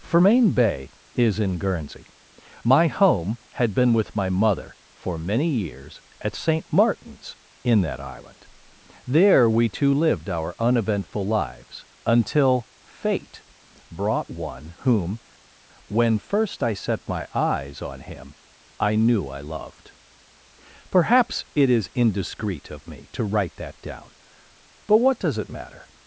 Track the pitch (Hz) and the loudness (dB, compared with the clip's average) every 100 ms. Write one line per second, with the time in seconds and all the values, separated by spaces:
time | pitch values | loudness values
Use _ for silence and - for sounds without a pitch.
0 | - 170 185 247 226 117 113 69 67 _ | 0 4 4 4 2 2 0 0 -10 _
1 | _ - 117 98 101 90 95 87 76 - | _ 0 2 2 -2 0 -2 -2 -4 -12
2 | - _ _ _ - - 117 139 165 - | -20 _ _ _ -20 -6 2 4 2 2
3 | 190 101 85 117 _ - 120 98 123 113 | 2 4 -2 -6 _ -2 0 2 2 2
4 | 104 107 95 92 110 90 - - _ _ | 0 -2 0 2 2 0 -6 -18 _ _
5 | 95 82 82 113 170 131 82 64 67 - | -6 -4 -2 -2 0 -2 -4 -8 -16 -20
6 | _ - 107 - - 160 - 160 226 - | _ -8 -8 -4 -2 -2 0 2 2 -2
7 | - - - - _ _ 123 113 80 65 | -12 -18 -20 -20 _ _ 2 2 2 -4
8 | 67 60 - - - - - - - - | -10 -12 -18 -20 -20 -20 -20 -20 -20 -16
9 | - 143 202 156 117 113 117 - 139 143 | -2 2 4 6 4 4 0 0 0 2
10 | 160 92 80 85 80 - 117 123 104 101 | 2 0 -2 -4 -4 -2 0 2 0 -2
11 | 95 107 98 110 64 60 - - - _ | -2 -4 -2 -2 -2 -8 -20 -20 -20 _
12 | - 120 110 151 135 127 - _ - - | 0 2 2 2 2 2 -4 _ -20 -6
13 | 208 196 - - - _ _ - _ 82 | -2 -2 -6 -20 -20 _ _ -20 _ -4
14 | 104 131 - 82 78 65 78 - 131 113 | -2 -2 -4 -8 -8 -10 -14 -4 0 2
15 | 85 113 _ _ _ _ _ - - 107 | 0 -6 _ _ _ _ _ -20 -4 0
16 | 117 107 - 208 214 - 123 104 - 110 | 2 0 0 -2 -2 -2 -4 -4 -4 -6
17 | - 87 73 117 156 95 69 69 78 67 | -4 -6 -4 -4 -2 -2 -6 -10 -10 -10
18 | 64 78 69 - _ _ _ _ 104 107 | -12 -14 -16 -20 _ _ _ _ 0 2
19 | 113 113 69 69 73 78 - - - _ | 2 2 -2 -8 -8 -10 -10 -18 -20 _
20 | _ _ _ _ _ _ - - - 185 | _ _ _ _ _ _ -20 -20 0 2
21 | 151 247 - - - - 135 120 101 - | 4 2 2 -6 -4 2 4 4 0 2
22 | 117 98 92 - 107 80 - 76 - 73 | 2 2 -4 -4 -4 -4 -8 -12 -12 -16
23 | - - 104 107 90 - 76 - 80 65 | -12 -4 0 0 -2 -6 -12 -10 -12 -12
24 | - _ _ _ _ _ _ _ - 220 | -16 _ _ _ _ _ _ _ 0 2
25 | 254 254 170 107 92 73 62 - - _ | 2 0 -2 -2 -6 -10 -12 -16 -20 _